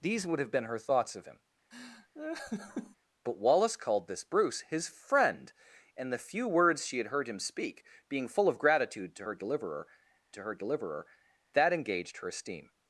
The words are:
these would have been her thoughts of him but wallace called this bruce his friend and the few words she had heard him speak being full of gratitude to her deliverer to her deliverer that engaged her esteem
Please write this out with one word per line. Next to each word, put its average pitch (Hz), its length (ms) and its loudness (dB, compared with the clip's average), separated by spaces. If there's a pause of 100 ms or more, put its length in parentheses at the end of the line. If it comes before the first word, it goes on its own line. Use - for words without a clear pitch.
these 196 240 0
would 165 140 0
have 127 120 -2
been 127 120 2
her 113 160 -6
thoughts 123 360 2
of 90 120 -12
him 69 140 -20 (1800)
but 107 160 -4
wallace 165 380 6
called 104 320 0
this 92 160 -8
bruce 175 380 0
his 160 260 -6
friend - 640 0 (440)
and 131 160 -6
the 120 60 -2
few 233 300 -6
words 170 360 6
she - 140 -4
had 110 80 0
heard 127 220 -2
him 104 100 -6
speak - 480 -6 (220)
being 131 200 -4
full 202 200 4
of 127 100 2
gratitude 120 560 2
to 98 120 -10
her 101 120 -4
deliverer 92 540 -6 (420)
to 98 120 -14
her 104 120 -6
deliverer 95 540 -4 (460)
that 160 180 6
engaged 104 460 -4
her 92 100 -8
esteem 82 420 -10 (180)